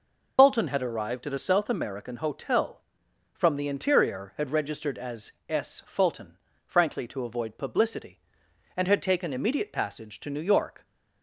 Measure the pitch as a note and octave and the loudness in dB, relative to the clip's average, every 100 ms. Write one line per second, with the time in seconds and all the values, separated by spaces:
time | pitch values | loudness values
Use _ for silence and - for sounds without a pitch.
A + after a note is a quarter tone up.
0 | _ _ _ - C4+ B3 E3 C#3+ B2 A2+ | _ _ _ 6 8 6 0 -2 -2 -4
1 | G#2+ B2 C#3+ C3+ - F#3 G#3 G3 A2+ G2 | -4 -4 -4 -2 2 2 2 -2 -2 -6
2 | - A#2+ D#3 C#3+ - A#3+ A2+ - _ _ | -8 -6 -6 -6 -2 0 0 -10 _ _
3 | _ _ _ _ E3+ C#3+ C#3+ C#3 - C#4 | _ _ _ _ 0 2 -4 -2 4 4
4 | C3 G2 G2 - C#3+ D3+ C#3+ D3+ D3+ A#2+ | 4 -2 -10 -6 0 0 0 -4 -4 -4
5 | B2 A#2 - _ - D#3 - - - - | -8 -6 -8 _ -4 -2 0 -4 -4 0
6 | F#3 - F2+ _ _ _ _ E3+ D#3+ - | 0 0 -14 _ _ _ _ 0 0 -2
7 | B2 C3+ A#2+ A#2 A2+ - C3 D3 A3+ - | -6 -6 -4 -4 -6 -6 -4 0 0 0
8 | F#2+ _ _ _ _ _ _ - F3+ G3 | -8 _ _ _ _ _ _ -4 0 2
9 | - F#3 F3 B2+ F3+ C4 - C#3 G#2 - | 2 0 0 -2 -2 -2 -4 -4 -4 -4
10 | A2 - D3+ C#3+ F3 F#3 E2+ - _ _ | -8 -10 -6 -6 2 2 2 -12 _ _
11 | _ _ | _ _